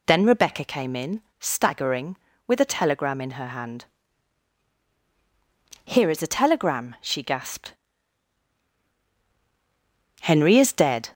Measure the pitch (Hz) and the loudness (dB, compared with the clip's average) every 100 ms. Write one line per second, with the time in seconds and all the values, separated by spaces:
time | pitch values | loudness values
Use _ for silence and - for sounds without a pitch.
0 | - 165 208 233 170 - 147 147 131 127 | 4 4 4 4 2 -2 -10 -8 -6 -6
1 | 135 214 _ _ - - 226 156 131 127 | -8 -10 _ _ -8 0 -2 0 -2 -2
2 | 156 190 _ _ - 247 277 - 165 139 | -6 -14 _ _ -4 0 0 0 0 0
3 | 139 135 131 127 123 123 120 120 - _ | -2 -4 -8 -10 -10 -10 -10 -12 -16 _
4 | _ _ _ _ _ _ _ _ _ _ | _ _ _ _ _ _ _ _ _ _
5 | _ _ _ _ _ _ _ - - 254 | _ _ _ _ _ _ _ -20 0 2
6 | 185 156 160 - 285 320 180 131 120 117 | 2 0 -4 0 2 2 0 -2 -8 -14
7 | - - - 131 - - - _ _ _ | -8 -8 -4 -6 -6 -14 -18 _ _ _
8 | _ _ _ _ _ _ _ _ _ _ | _ _ _ _ _ _ _ _ _ _
9 | _ _ _ _ _ _ _ _ _ _ | _ _ _ _ _ _ _ _ _ _
10 | _ _ - 156 151 233 269 - 147 120 | _ _ 2 4 6 6 6 2 2 0
11 | - | -6